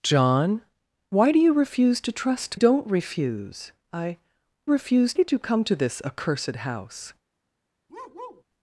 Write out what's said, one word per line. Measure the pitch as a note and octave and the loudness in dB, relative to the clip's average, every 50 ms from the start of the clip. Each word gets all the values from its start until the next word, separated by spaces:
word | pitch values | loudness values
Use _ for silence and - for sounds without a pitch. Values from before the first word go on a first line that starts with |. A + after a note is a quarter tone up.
| - | 0
"John, | - D3+ C#3 B2+ B2+ B2+ C3+ D3+ F#3 G#3+ A3+ _ _ _ _ _ _ _ _ _ _ | 2 2 4 4 4 4 2 2 0 -2 -4 _ _ _ _ _ _ _ _ _ _
why | G3 G3 A3+ C#4+ | 2 4 4 6
do | D#4 | 6
you | D#4+ D#4+ E4 D4+ | 6 6 6 4
refuse | D4 C#4+ - - - B3 B3 B3 - | 4 0 0 2 2 2 2 2 0
to | - - | -4 -6
trust | A3+ - - C4 B3+ - - - - | -6 -4 -4 -4 -4 -4 -6 -12 0
don't | F#3+ A#3 A#3 C4 C#4+ C4 A3 | 4 4 4 4 4 0 -2
refuse. | G3 F3+ - - - D#3+ C#3+ B2 A2+ G#2 G2+ G2 F#2+ - - - _ _ _ _ | -2 -2 -2 -4 -4 -4 -4 -2 -4 -6 -10 -12 -14 -18 -20 -20 _ _ _ _
I | - E3+ E3+ F3 E3+ _ _ _ _ _ _ _ _ _ _ | -10 -8 -8 -8 -8 _ _ _ _ _ _ _ _ _ _
refuse | D4 D4 C4+ - - B3 B3+ B3 A#3+ | -2 -2 -2 0 2 2 2 2 2
did | - - F4+ - | 2 0 0 0
you | C#4+ | 0
come | B3 - - A#3 A3 A3 | -4 -2 -2 -2 0 0
to | - G3 | 0 0
this | C#3+ C#3 A#2+ - - | 0 0 -4 -4 -6
accursed | - C3+ - - - E3+ D3 C3+ - - A#2 | -10 -10 -8 -6 -4 -4 -4 -4 -6 -8 -8
house?" | A#2+ A2 C3+ A#2+ G#2+ F#2+ A2+ - - - - - _ _ _ _ _ _ _ _ _ _ _ _ _ _ _ D4 A4+ C5 - - F4+ B4 - - _ _ _ _ _ | -8 -8 -8 -8 -8 -12 -14 -18 -18 -18 -18 -20 _ _ _ _ _ _ _ _ _ _ _ _ _ _ _ -18 -18 -18 -18 -16 -18 -18 -18 -18 _ _ _ _ _